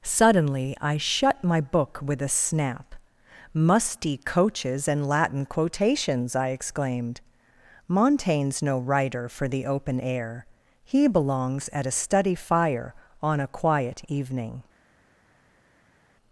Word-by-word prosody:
Suddenly 145 - +4
I 150 0 0
shut 270 - +2
my 170 -2 +3
book 145 -1 -1
with 140 -1 -3
a 140 - -2
snap. 140 -3 0 0.6
"Musty 165 - +2
coaches 140 -4 0
and 145 -1 0
Latin 140 -1 +1
quotations!" 160 - 0
I 130 0 +1
exclaimed. 125 -2 -4 0.7
"Montaigne's 180 - +2
no 135 -3 0
writer 130 -2 -1
for 140 +3 -4
the 135 0 -4
open 140 -1 -2
air. 125 -3 -6 0.4
He 280 +2 +4
belongs 140 - 0
at 145 -2 -4
a 130 - -3
study 195 +7 +2
fire 165 -7 0 0.3
on 155 -1 0
a 140 - -2
quiet 150 -3 -1
evening!" 130 -5 -6
140 Hz, 120 wpm, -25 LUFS, 130-165 Hz, 0.7 s, Suddenly